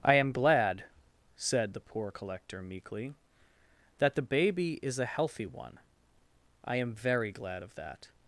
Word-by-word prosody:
'I 140 - +9
am 135 -1 +6
glad,' 125 - +5 0.5
said - - +1
the - - -10
poor 105 -2 -6
collector 95 -1 -10
meekly, 95 +8 -9 0.8
'that 140 0 +4
the 150 - +2
baby 165 - +2
is 135 -1 -4
a 125 - +1
healthy 155 +5 -2
one. - - -14 0.8
I 120 - -1
am 120 -2 -1
very 115 -2 +1
glad 90 -1 -8
of - - -17
that. - - -12
125 Hz, 150 wpm, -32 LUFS, 95-140 Hz, 0.8 s, I